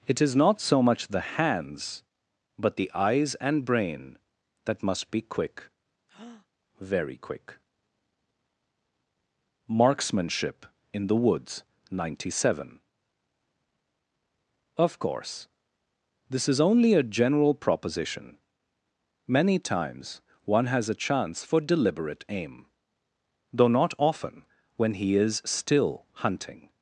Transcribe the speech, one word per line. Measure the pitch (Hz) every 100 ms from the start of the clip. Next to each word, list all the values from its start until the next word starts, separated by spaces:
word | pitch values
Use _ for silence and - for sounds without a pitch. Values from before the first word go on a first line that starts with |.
| -
It | 127
is | 147
not | 127 165 214
so | - 139
much | 123 113 -
the | 98 - -
hands, | 160 95 71 73 - - _ _ _ _ _ -
but | 107 -
the | 95
eyes | 87 101 131 147
and | - 131 151
brain, | 123 120 92 71 65 64 _ _ _ _
that | - 107
must | 98 92 -
be | 113
quick, | - - 80 - - _ _ _ _ - 233 226 _ _ _ _
very | 95 95 71 -
quick. | - - - - _ _ _ _ _ _ _ _ _ _ _ _ _ _ _ _ _ _ _ _ -
MARKSMANSHIP | 113 123 139 - 101 85 - 69 - - _ _
IN | 104 98
THE | 113
WOODS | 120 78 - - _ _ _
ninety | 92 82 76 95 -
seven | 131 78 65 62 _ _ _ _ _ _ _ _ _ _ _ _ _ _ _ _ _ _ _ -
Of | 170 -
course, | - 62 - - - _ _ _ _ _ _ _ _
this | 127 -
is | 135
only | 165 233 233
a | 185
general | 123 101 120 147 147
proposition. | 135 - 82 90 82 76 - 62 - _ _ _ _ _ _ _ _ -
Many | 131 190 190
times | - 95 76 64 65 - _ _ -
one | 104 123
has | 127 107
a | 104
chance | - 139 87 85
for | - 160
deliberate | 151 170 104 78 78 - -
aim | 190 - 64 - _ _ _ _ _ _ _ _
(though | 120 120
not | 120 170 -
often | 147 156 - - _ _ _ -
when | 110
he | 98 98 98
is | 110 107
still | - - - 143 92 67 _
hunting). | - 117 92 - - - _